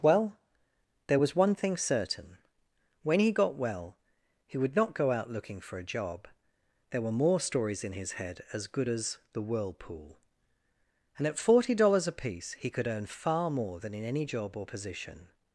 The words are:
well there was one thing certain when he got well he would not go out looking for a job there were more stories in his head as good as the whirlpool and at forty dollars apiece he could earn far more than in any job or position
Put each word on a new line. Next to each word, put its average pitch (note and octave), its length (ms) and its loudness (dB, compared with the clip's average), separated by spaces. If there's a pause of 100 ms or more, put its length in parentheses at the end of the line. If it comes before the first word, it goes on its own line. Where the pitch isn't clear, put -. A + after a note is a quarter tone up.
well G3+ 360 4 (680)
there C#3 140 4
was C#3 180 4
one G3 200 6
thing F#3+ 200 -2
certain F2+ 640 -4 (640)
when D#3 160 2
he A3 140 4
got F#3+ 220 2
well G2+ 420 -6 (500)
he - 100 -8
would C3 160 0
not G#3+ 220 2
go C#3 160 2
out A#2 180 -2
looking G#2+ 300 -8
for - 180 -12
a F#2 60 -8
job F2+ 440 -6 (640)
there B2 100 -2
were A2+ 220 0
more F3+ 160 4
stories G#2+ 440 -2
in G2 100 -6
his F#2+ 180 -6
head F2+ 300 -8 (120)
as G2+ 140 -6
good B2 220 -2
as A2+ 300 -4 (140)
the A#2 80 -4
whirlpool F#2+ 800 -6 (960)
and C#3+ 100 0
at D3+ 120 -2
forty A#3+ 360 6
dollars G3 320 6
apiece G#2+ 540 -6
he B2+ 100 -4
could A#2 160 -2
earn G#2+ 200 -2
far E3 440 0
more G#2 300 -2
than G#2 140 -8
in G#2+ 100 -6
any C#3 220 -2
job G#2+ 280 -6
or G2+ 120 -8
position F2 640 -10 (240)